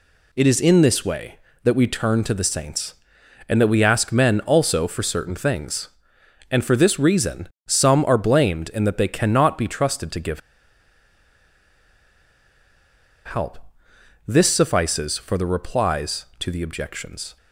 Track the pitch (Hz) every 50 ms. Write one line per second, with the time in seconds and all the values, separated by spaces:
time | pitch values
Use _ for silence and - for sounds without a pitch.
0 | _ _ _ _ _ _ _ 127 135 135 123 - - 165 185 180 156 127 - -
1 | - 98 82 71 - - - _ _ _ _ _ _ 120 117 131 123 113 - -
2 | - 110 110 113 107 - 110 95 95 - - 82 76 76 71 - - - - _
3 | _ _ _ _ _ _ _ - - - 117 117 117 107 113 110 107 107 113 117
4 | - - 113 120 131 123 104 104 - - 143 165 151 - - 80 82 90 - -
5 | 104 - - 87 - 85 92 - - 143 123 78 73 60 - - - - _ _
6 | _ _ _ _ _ _ _ _ - _ 131 127 120 - 127 120 165 202 - -
7 | 139 165 202 185 117 82 64 64 85 - _ _ _ - - - - 135 135 147
8 | 147 - 131 110 98 104 127 156 143 98 82 80 82 - - 110 104 101 92 -
9 | - - - - 117 107 110 127 147 156 - - 120 98 - - 143 135 - -
10 | - 82 - 87 82 82 78 - _ _ _ _ _ _ _ _ _ _ _ _
11 | _ _ _ _ _ _ _ _ _ _ _ _ _ _ _ _ _ _ _ _
12 | _ _ _ _ _ _ _ _ _ _ _ _ _ _ _ _ _ _ _ _
13 | _ _ _ _ _ - - 117 78 - - - - - _ _ _ _ _ _
14 | _ _ _ _ _ - 110 147 - - - - 165 - - 92 85 80 - -
15 | 76 73 - - - - 101 90 90 87 90 87 - - - 127 110 92 80 73
16 | 73 - - - - _ - _ - 95 85 85 85 82 - - 71 - - -
17 | - - - - - - - _ _ _